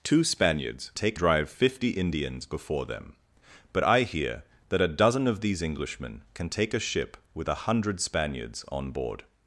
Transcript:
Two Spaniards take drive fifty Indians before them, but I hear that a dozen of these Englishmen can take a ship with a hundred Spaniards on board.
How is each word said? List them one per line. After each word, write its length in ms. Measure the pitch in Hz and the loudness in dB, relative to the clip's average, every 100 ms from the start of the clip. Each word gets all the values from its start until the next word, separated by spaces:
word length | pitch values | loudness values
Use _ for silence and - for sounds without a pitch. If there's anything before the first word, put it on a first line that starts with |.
Two 200 | - 151 | 4 4
Spaniards 680 | 160 - 87 76 64 62 - | 4 2 2 2 -4 -8 -12
take 260 | - 107 | -2 -2
drive 340 | 110 87 78 76 | 2 4 4 2
fifty 420 | - 127 131 123 | 2 2 2 -2
Indians 540 | 95 90 78 67 64 | 0 0 0 -4 -6
before 400 | - 76 - 73 | -8 -8 -4 -4
them, 300 | 64 55 - - _ _ - - _ | -4 -8 -12 -20 _ _ -20 -20 _
but 120 | 95 | 0
I 180 | 85 120 | 4 4
hear 400 | 123 82 65 58 - _ _ | 2 -2 -2 -4 -12 _ _
that 100 | 92 | 2
a 80 | 90 | 2
dozen 400 | 76 110 131 131 | 6 4 6 0
of 120 | 101 | 0
these 220 | 107 90 | -2 0
Englishmen 640 | 80 71 69 - 64 55 - | -2 -2 -6 -6 -12 -12 -18
can 140 | - 85 | -8 -6
take 260 | - 110 | -2 0
a 60 | 117 | 0
ship 360 | - 85 65 - _ | -2 -4 -4 -10 _
with 120 | 80 78 | -6 -4
a 240 | 71 - | -2 0
hundred 300 | 117 104 92 | 2 2 -2
Spaniards 640 | - 85 76 65 57 55 - | -2 0 -2 -4 -8 -12 -8
on 240 | 69 67 | -6 -4
board. 320 | 65 62 50 - _ | -4 -6 -6 -14 _